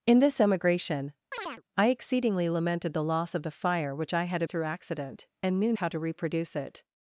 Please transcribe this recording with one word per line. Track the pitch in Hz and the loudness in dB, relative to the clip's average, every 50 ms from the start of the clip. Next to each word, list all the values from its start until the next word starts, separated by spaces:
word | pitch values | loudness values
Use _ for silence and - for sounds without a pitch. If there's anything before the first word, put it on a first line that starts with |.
| _ | _
In | - 240 | 8 8
this | 247 269 285 - - | 8 8 6 6 4
emigration, | 214 202 196 175 - 180 175 175 - - 160 143 139 147 - _ _ _ 539 494 392 339 247 254 _ _ _ | 4 4 4 4 4 2 2 2 0 -2 -2 -2 -4 -6 -10 _ _ _ -10 -8 -8 -8 -10 -12 _ _ _
I | - 208 240 | 2 2 2
exceedingly | 262 - - - 254 254 240 226 196 180 175 165 | 2 0 -2 -2 -2 0 2 2 0 2 0 0
lamented | 165 170 165 170 175 170 - 165 147 | 0 0 0 0 -2 -2 -4 -4 -2
the | 160 | -2
loss | 151 160 160 160 170 165 - | -2 0 0 -2 -2 -2 -4
of | 165 | -4
the | 151 208 | -6 -6
fire | - - - 180 180 170 151 139 139 | -8 -4 -2 -2 -2 0 -2 -4 -4
which | 147 160 - 175 | -6 -4 -2 -2
I | 170 175 | -2 -2
had | 175 180 170 | -2 -2 -4
through | 165 156 - 170 160 | -4 -2 -2 -4 -4
accident, | 156 160 - - - 160 - 139 135 202 - - _ _ _ | -4 -6 -8 -8 -8 -6 -6 -6 -8 -10 -16 -18 _ _ _
and | - 185 185 190 | -2 -2 0 2
knew | 208 233 233 | 2 0 0
how | - 185 | 0 -2
to | 165 170 | -4 -4
reproduce | 160 160 165 165 - - 156 165 165 165 - - | -4 -4 -4 -4 -4 -4 -2 -2 -2 -4 -4 -6
it. | 147 139 139 - - _ _ _ _ | -6 -8 -8 -12 -18 _ _ _ _